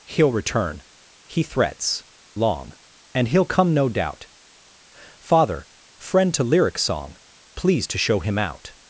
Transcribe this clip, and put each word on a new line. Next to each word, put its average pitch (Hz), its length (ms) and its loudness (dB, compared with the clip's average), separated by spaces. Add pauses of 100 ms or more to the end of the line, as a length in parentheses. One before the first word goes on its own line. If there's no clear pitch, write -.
"He'll 151 280 2
return, 95 520 -2 (440)
he - 160 -2
threats, - 600 -4 (280)
long, 80 420 -2 (380)
And 123 140 0
he'll 170 180 2
come 180 300 2
no 139 160 2
doubt! 90 380 -6 (920)
Father, 117 480 2 (300)
friend 185 360 0
to 127 120 0
lyric 139 320 2
song, 71 400 -6 (380)
Please 175 320 0
to - 100 -8
show 101 240 0
him 101 160 -2
out!" 90 360 -6 (160)